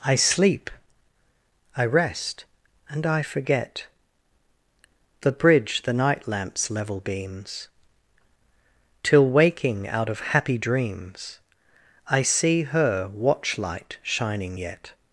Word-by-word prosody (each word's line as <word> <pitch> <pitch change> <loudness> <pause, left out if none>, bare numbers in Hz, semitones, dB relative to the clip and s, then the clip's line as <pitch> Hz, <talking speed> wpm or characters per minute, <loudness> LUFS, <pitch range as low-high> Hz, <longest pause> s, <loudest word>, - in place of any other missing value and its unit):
I 135 -1 +3
sleep, 185 +8 +4 1.1
I - - +2
rest, - - -1 0.4
and 155 +2 -5
I 155 -1 +1
forget 140 -3 -3 1.3
The 140 - +2
bridge 140 -6 +4
the 125 - -2
night 135 +3 0
lamp's 105 +4 -3
level 105 -2 -6
beams, 95 0 -9 1.3
Till 140 -2 +7
waking 135 -8 +3
out 115 0 -3
of 110 - -6
happy 140 -4 +1
dreams, 110 -6 -5 0.7
I 135 0 +2
see 165 +5 +3
her 145 -11 0
watch 110 +8 -1
light - - -8
shining 95 -4 -4
yet. 90 -2 -11
125 Hz, 105 wpm, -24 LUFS, 100-145 Hz, 1.3 s, Till